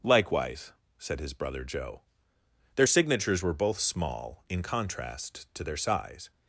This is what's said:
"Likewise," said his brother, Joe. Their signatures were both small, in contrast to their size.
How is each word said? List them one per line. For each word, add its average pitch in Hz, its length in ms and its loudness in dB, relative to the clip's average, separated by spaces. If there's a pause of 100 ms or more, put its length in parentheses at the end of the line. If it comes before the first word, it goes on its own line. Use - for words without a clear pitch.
"Likewise," 85 680 4 (240)
said 71 220 -6
his 71 140 -6
brother, 67 300 -6
Joe. 64 380 -8 (720)
Their 135 120 6
signatures 127 580 4
were 90 120 0
both 104 260 0
small, 60 680 -4
in 90 120 -2
contrast 87 960 -6
to - 80 -8
their 80 140 -4
size. 78 540 -4 (180)